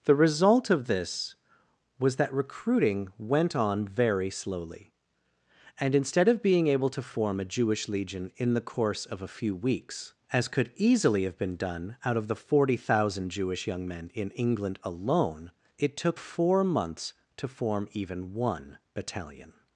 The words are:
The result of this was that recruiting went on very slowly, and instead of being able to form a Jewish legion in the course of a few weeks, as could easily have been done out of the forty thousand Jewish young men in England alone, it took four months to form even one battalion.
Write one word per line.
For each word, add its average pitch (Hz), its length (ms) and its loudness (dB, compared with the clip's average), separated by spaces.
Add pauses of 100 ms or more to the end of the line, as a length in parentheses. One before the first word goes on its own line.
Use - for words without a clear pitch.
The 147 100 8
result 170 560 6
of 135 160 2
this - 480 -2 (640)
was 131 160 2
that 135 180 0
recruiting 135 760 0 (100)
went 147 360 0
on 104 320 0
very 98 440 2
slowly, 87 640 -8 (880)
and 135 140 0
instead 147 340 4
of 233 140 4
being 180 240 4
able 135 240 2
to 127 140 -6
form 104 360 -2
a 95 60 -2
Jewish 107 420 0
legion 95 500 -4
in 120 180 0
the 117 120 -2
course 107 380 -2
of 101 160 -10
a - 60 -8
few 104 280 -4
weeks, - 580 -6 (200)
as 123 140 2
could - 280 -2
easily 180 500 4
have 92 120 -6
been 92 180 -2
done 87 480 -6
out 120 140 0
of 107 100 -4
the 107 80 -2
forty 135 420 2
thousand 104 520 0
Jewish 92 380 -4
young 90 200 -4
men 85 280 -10
in 98 160 -4
England 104 500 -2
alone, 90 680 -2 (260)
it 143 200 -2
took 170 220 -2
four 185 520 0
months 101 480 -2 (240)
to 135 100 -6
form 107 460 -4
even 92 400 -6
one 110 440 -4 (160)
battalion. 78 600 -10 (220)